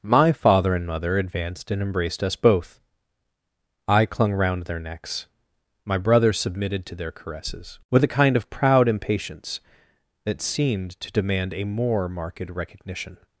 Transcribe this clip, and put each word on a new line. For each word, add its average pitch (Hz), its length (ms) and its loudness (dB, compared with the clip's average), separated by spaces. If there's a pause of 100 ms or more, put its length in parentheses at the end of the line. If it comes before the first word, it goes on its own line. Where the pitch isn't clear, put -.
'My 135 280 4
father 95 420 4
and 87 140 -2
mother 85 300 -2
advanced 90 520 -6
and 101 120 -4
embraced 92 420 -2
us 95 120 -2
both. 101 440 2 (1080)
I 107 200 6
clung 104 260 0
round 92 300 0
their 85 160 -6
necks; - 480 -10 (580)
my 95 140 -2
brother 113 340 4
submitted 98 540 -4
to - 80 -12
their 85 160 -8
caresses - 680 -12 (120)
with 127 120 6
a 147 40 2
kind 139 280 2
of 117 140 0
proud 135 380 4
impatience, 104 720 -4 (680)
that 104 160 -4
seemed 101 600 -4
to - 100 -14
demand 95 420 -2
a 95 120 -6
more 104 440 -2
marked 87 400 -8
recognition. 90 680 -10 (240)